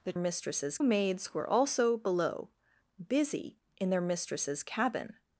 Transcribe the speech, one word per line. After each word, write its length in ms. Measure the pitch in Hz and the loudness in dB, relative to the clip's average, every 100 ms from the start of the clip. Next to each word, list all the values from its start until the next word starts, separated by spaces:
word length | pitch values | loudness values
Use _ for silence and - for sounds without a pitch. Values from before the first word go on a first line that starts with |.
The 100 | - 175 | -4 -2
mistress's 600 | 175 170 - - 143 - | -2 -2 -4 -4 -4 0
maids 520 | 277 208 196 185 - | 2 4 2 0 -4
were 120 | 160 - | -6 2
also 500 | 220 240 - 233 233 | 2 4 4 2 2
below, 540 | 208 180 165 - - _ _ _ _ - 175 | 0 2 2 -2 -10 _ _ _ _ -18 0
busy 500 | 269 294 - - _ _ _ | 2 2 -2 -8 _ _ _
in 140 | 185 | 0
their 100 | 185 | 2
mistress's 640 | 175 175 - 139 - 143 | 0 -2 -2 -4 -4 -4
cabin. 520 | - - 247 - 113 - _ | -6 -2 0 -2 -8 -14 _